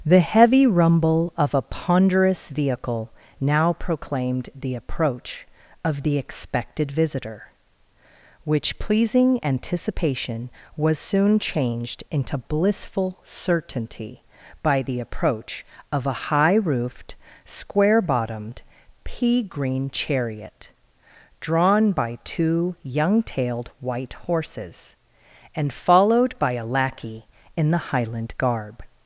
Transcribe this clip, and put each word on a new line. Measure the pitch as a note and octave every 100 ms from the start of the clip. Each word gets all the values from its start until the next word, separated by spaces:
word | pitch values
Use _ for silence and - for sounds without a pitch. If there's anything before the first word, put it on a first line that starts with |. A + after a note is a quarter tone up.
The | D3+ F3+
heavy | D#3 A3 A#3 C4
rumble | C4+ F3 E3 E3+ D#3+ D#3+ E3+ -
of | C#3+
a | C#3
ponderous | - - - F3+ F#3+ F#3 F#3+ F#3 -
vehicle | C#3 C#3 B2 - A#2 A2 - - -
now | C3+ D3+ E3
proclaimed | E3 - D#3+ - C3+ B2+ B2+ B2 C3+
the | C3
approach | A#2+ - - D#3 B2 - - - - - -
of | D#3+ C#3+
the | C#3+ C#3+
expected | - - - B2 - - C#3+
visitor; | C#3+ D#3+ C3 A2+ G#2+ - _ _ _ _ _ _ _ - _
which | D3+ D3+ - -
pleasing | - G#3+ A3+ B3+ B3+ B3+
anticipation | D3 C3 - F3+ - - D#3+ B2+ - A2+ B2 - -
was | - D3+ D#3
soon | - G3 G3+ G#3+
changed | - D#3+ B2+ A#2 A#2+ - -
into | D3 C3 C3+
blissful | - D3+ F#3+ - - - F#3 -
certainty | - - - E3+ - B2+ A2 - A2 C3 _ - - -
by | D#3 C#3
the | B2+ B2
approach | A#2 - D#3+ A2+ - - - - _
of | C#3+ C3
a | B2+ -
high | D3 D#3
roofed, | G#3 F#3+ B2+ B2 - - - - -
square | - - - G3+ G3+ A3
bottomed, | F3 B2+ A2+ A2 G#2+ - - - - _
pea | - - A#3+ A#3+
green | G3+ C#3+ C3 C3 C3+
chariot, | - - C3+ A#2+ G#2+ G2+ _ - _ _ _ _ - _ _
drawn | - E3 F#3 G#3 G#3+
by | D#3 A#2 A#2+
two | - - E3 E3 F3 F3
young | C#3 C3 D#3+ A3
tailed | A3 - B2 A#2+ B2 _
white | B2+ B2 C3 -
horses, | - E3+ D#3 - F2+ - - - _ _ _ - -
and | - D3
followed | - - F3+ G3+ A#3 B3+ -
by | C3+
a | B2
lackey | A2+ C3+ C3 - A2+ A2 - _ -
in | - D3+
the | E3 -
Highland | C3 A2+ A2+ A2+ -
garb. | B2+ A#2 G#2+ G#2+ - _